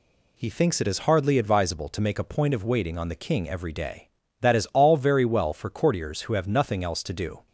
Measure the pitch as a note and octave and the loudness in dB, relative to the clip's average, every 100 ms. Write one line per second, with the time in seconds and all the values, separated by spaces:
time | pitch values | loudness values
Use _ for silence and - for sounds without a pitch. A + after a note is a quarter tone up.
0 | _ _ _ _ A2+ - E3+ - G#2 F#2 | _ _ _ _ -10 0 0 2 -2 0
1 | - D#3+ C#3+ C3+ G#2 G#2 F#2 D#2+ D2 - | 4 4 4 2 4 2 2 -2 -8 -2
2 | G#2 G2+ G2 - D3 B2 G#2+ B2 E2 E2+ | -2 -2 -4 -2 0 0 0 0 -2 -4
3 | E2+ E2 - D3 D#2 F2+ F2 D#2 C#2+ - | -6 -6 -4 -2 -2 -6 -6 -6 -8 -10
4 | _ _ _ _ B2 A2+ - C3+ C#3+ D#3+ | _ _ _ _ 2 2 2 4 4 4
5 | C#3 C#3 A#2+ A2 D#2+ - G2+ - D#3+ F#2+ | 2 2 2 2 0 -4 -10 0 0 0
6 | D#2 D#2 - G#2 F#2 A2+ C#3+ G2 F2 E2 | -6 -10 -4 -4 0 -2 -2 -2 -4 -6
7 | - F2+ F2+ - _ | -8 -6 -6 -8 _